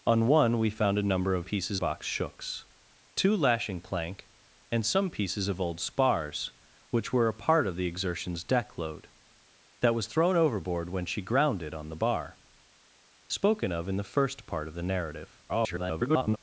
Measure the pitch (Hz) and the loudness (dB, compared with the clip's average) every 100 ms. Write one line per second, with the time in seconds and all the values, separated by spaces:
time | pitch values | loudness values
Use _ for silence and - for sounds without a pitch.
0 | - 113 113 156 120 117 113 - 104 101 | 4 4 6 6 4 4 0 2 2 2
1 | 101 95 92 92 85 101 - 98 85 76 | 2 2 2 0 0 -4 -2 -2 -2 -4
2 | - - 78 - - - - - - _ | -6 -4 -6 -6 -12 -12 -14 -20 -20 _
3 | _ - 190 208 139 117 - 90 - 90 | _ 0 2 4 2 2 -2 -6 -4 -4
4 | 82 98 - - - _ _ 117 110 190 | -4 -8 -16 -20 -20 _ _ -2 0 0
5 | 196 - 98 - 98 90 87 82 - - | -2 -2 -4 -2 -2 -2 -2 -4 -4 0
6 | 131 95 76 - - - - - _ 117 | 2 2 -2 -8 -10 -12 -20 -20 _ -2
7 | - 123 113 107 - 160 107 87 90 87 | 0 2 2 0 2 2 2 -2 -2 -2
8 | 95 85 90 85 - 127 - - 80 80 | -4 -4 -4 -6 0 0 0 -6 -6 -8
9 | - - - _ _ _ _ _ 120 117 | -16 -20 -20 _ _ _ _ _ 2 2
10 | - 156 175 180 160 107 85 87 85 92 | -2 2 2 4 4 2 -2 -2 -2 -4
11 | 90 - 92 123 147 98 78 78 76 80 | -4 -6 0 2 2 0 -4 -8 -8 -2
12 | 113 98 76 - - - _ _ _ _ | 0 0 -4 -14 -20 -20 _ _ _ _
13 | _ _ _ - 202 220 101 85 90 98 | _ _ _ 0 0 2 0 0 0 -2
14 | 98 - 135 - - 80 78 82 90 95 | 0 0 0 -2 -6 -4 -4 -4 -2 0
15 | 80 78 82 - - 113 113 85 90 80 | -2 -8 -14 -18 -4 -2 0 -2 -4 -2
16 | 127 156 - 107 | 2 2 2 -2